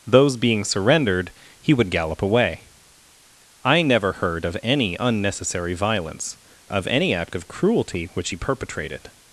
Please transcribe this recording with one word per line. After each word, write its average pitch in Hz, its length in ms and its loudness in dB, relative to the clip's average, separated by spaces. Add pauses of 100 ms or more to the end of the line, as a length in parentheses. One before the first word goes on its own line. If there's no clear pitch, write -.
Those 131 300 6
being 113 280 0
surrendered, 101 680 2 (280)
he - 140 4
would 113 180 2
gallop 80 320 -2
away. 98 460 0 (920)
I 156 200 4
never 107 300 2
heard 82 320 -4
of 85 180 -4
any 117 360 0
unnecessary 98 760 -2
violence, 95 640 -4 (260)
of 98 220 -2
any 135 260 0
act 85 220 -6
of 87 120 -8
cruelty 151 640 -2
which - 160 -6
he 95 100 -8
perpetrated. 82 720 -8 (240)